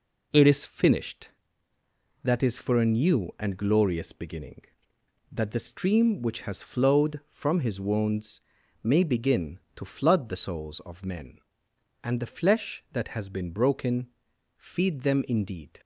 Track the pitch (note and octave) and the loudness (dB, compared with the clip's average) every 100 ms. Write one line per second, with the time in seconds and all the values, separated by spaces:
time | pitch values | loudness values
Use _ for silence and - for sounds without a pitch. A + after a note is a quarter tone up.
0 | _ _ _ C#3+ C#3+ C#3+ - - E3 F2+ | _ _ _ 6 6 6 -2 2 4 4
1 | - - - _ _ _ _ _ _ _ | -2 -14 -20 _ _ _ _ _ _ _
2 | _ _ B2 A#2+ B2+ - - A#2+ A2+ A2+ | _ _ -2 2 0 -2 0 2 4 2
3 | E3+ C3+ F2 - G#2 F#2+ G2+ G#2+ G2+ E2 | 2 2 -2 -6 -6 -2 2 4 4 0
4 | - - D#2+ D#2+ C#2+ - _ _ _ _ | -6 -10 -10 -8 -10 -16 _ _ _ _
5 | _ _ _ - G#2+ A#2 - - F#3+ A3 | _ _ _ -6 -4 -2 -6 -4 0 2
6 | A#3 F3+ A#2 - - G2 - B2 C3+ C#3+ | 2 0 -4 -4 -8 -8 -8 0 4 4
7 | D3+ D3+ _ _ C#3+ F3 B2 F#2+ G2 G#2 | 2 -4 _ _ -2 0 -2 -2 0 0
8 | G#2+ G#2+ - - _ _ _ _ A2+ D#3 | 2 -2 -6 -16 _ _ _ _ 0 2
9 | E3 A#2+ C3 A#2 D#2 F#2 _ - - - | 2 0 2 0 -2 -10 _ -14 -14 0
10 | D3 F3+ A2+ - - E2+ D#2 D2+ - F2+ | 2 2 0 -6 -4 -4 -8 -12 -14 -10
11 | F#2+ F2 B1+ - _ _ _ _ _ _ | -8 -8 -10 -18 _ _ _ _ _ _
12 | B2 A#2+ A#2+ - F3 A3+ - - _ B2 | -6 -4 -6 -2 2 2 -2 -14 _ -6
13 | - A#2 G2 F#2+ F2 F#2 C3 C#3 B2+ B2 | -4 -6 -6 -6 -6 0 0 2 -2 -2
14 | B2 _ _ _ _ _ - - F#3+ C#3+ | -4 _ _ _ _ _ -8 -2 0 0
15 | C#3 C#3 C3 A2+ G2 F2+ D2 - | 0 0 0 -2 -2 -6 -10 -20